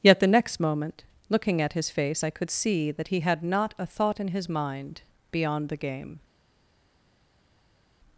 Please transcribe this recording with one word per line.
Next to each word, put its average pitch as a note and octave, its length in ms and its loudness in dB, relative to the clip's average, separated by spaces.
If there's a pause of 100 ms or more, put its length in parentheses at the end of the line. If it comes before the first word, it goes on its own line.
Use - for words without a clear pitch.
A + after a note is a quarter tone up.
Yet F#3+ 160 10
the F#3+ 80 4
next A3+ 320 2
moment, D#3 440 -2 (260)
looking G3+ 320 0
at D3 120 -2
his D#3+ 160 -4
face, D3+ 360 -2
I D#3+ 60 -2
could E3+ 200 -8
see E3 400 0
that D#3 180 -6
he F#3 120 -2
had E3 240 0
not G3 340 -2
a F3+ 80 -4
thought G#3 340 -2
in G3 100 -4
his F3+ 180 -4
mind C#3+ 540 -6 (300)
beyond D3+ 360 0
the D3+ 80 -4
game. C#3+ 440 -8 (2000)